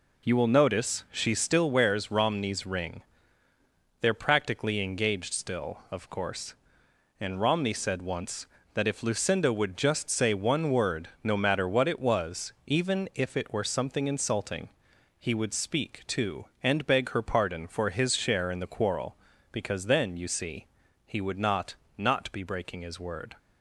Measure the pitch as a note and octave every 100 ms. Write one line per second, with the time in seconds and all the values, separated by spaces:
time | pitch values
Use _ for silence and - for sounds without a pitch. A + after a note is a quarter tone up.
0 | _ _ - B2 A#2 C3+ C#3+ G#2 - -
1 | - - A#2 G#2+ - E3 E3 B2+ A2+ G#2
2 | - G#2 G#2+ G#2 G2+ G2 F#2+ F#2 E2 F2
3 | - _ _ _ _ _ _ _ _ _
4 | A#2 A2 - D3 - A2+ A2 G#2 F#2+ F#2+
5 | A2 G2+ F2+ - - F2 D2 - - F#2
6 | - - F2 - - - _ _ _ _
7 | _ _ G2 F#2+ A2+ E3 B2+ G#2 - F#2
8 | F2+ F2 F#2 - - _ _ - G#2+ -
9 | A2+ A2+ - F#3+ D3+ G#2+ G2+ F#2 C#3+ D3+
10 | - - A#2+ G2+ G#2 D3 D#3+ B2+ G2+ D#2+
11 | E2+ - A2 G2+ G2+ G2 F#2 A2 C#3+ D#3+
12 | B2+ G#2 E2 F#2 - _ - D3+ F3+ F#3+
13 | G3 - C3 - - G#2 G#2 - C3 D3
14 | C#3 C#3 - G#2+ - E2 E2 _ _ _
15 | _ _ - A2 A2 - - D#3 - -
16 | - - G#2 C#2+ - _ B2 D3+ C#3+ C3
17 | B2+ A#2+ - A#2 G2+ E2+ E2 - G#2 F2+
18 | B2+ - - G2 F2+ F2+ F#2 - A2 E2
19 | B1+ - _ _ _ A2 - G2 G2 D3+
20 | G#2+ F2 F2 - E2+ C#2 - _ _ _
21 | _ A2 F#2+ F#2+ G#2 G2 - - _ -
22 | G#2 C3+ - G#2 F2+ F#2 - F2+ F2 E2
23 | F2+ E2 - - _ _